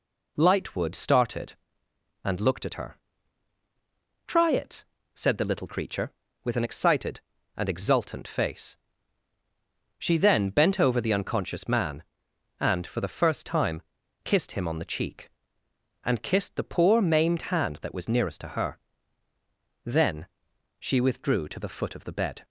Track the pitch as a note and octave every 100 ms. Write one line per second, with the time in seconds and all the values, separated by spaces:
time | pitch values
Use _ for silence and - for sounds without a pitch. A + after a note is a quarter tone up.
0 | _ _ _ - E3+ G3 F#3 F#2+ E2 -
1 | - C3+ A#2+ - G#1 - _ _ _ _
2 | _ _ G2+ F#2 A2 C3 - - A#1 -
3 | _ _ _ _ _ _ _ _ _ _
4 | _ _ - E4 E4 D4 - - _ _
5 | _ - C#3 A2+ G2+ F#2+ F#2 - D2+ -
6 | A2 _ _ _ B2 A#2+ A#2 - F3 D3+
7 | E2 - _ _ _ - F#2+ F2 G2+ C3
8 | - - - - F#2+ - - - _ _
9 | _ _ _ _ _ _ _ _ _ _
10 | - E3+ G3+ C3+ G2 A#2 E3+ F#3+ C#3 A#2+
11 | A2+ G2+ G2 A2 F#2 F2+ - A#2+ E2+ D2
12 | - _ _ _ _ _ C3 F2+ F2 -
13 | G2 - E3 D3+ - E3 G#2 D#2+ _ _
14 | _ _ - G3 - - F2 D#2+ E2+ -
15 | E2+ - - _ _ _ _ _ _ _
16 | - A#2 - G3 - - - - F3 A3+
17 | F#3 D#3 E3 E3+ - F3 G#2+ D2+ - F2+
18 | F#2+ A#2+ F#2 - D#2+ - F2 - _ _
19 | _ _ _ _ _ _ _ _ A#2+ C3+
20 | B2+ D#2 D#2+ _ _ _ _ _ - B2+
21 | B2+ - - G#2+ D2+ - F2+ - A2 -
22 | - D#2+ F2 - -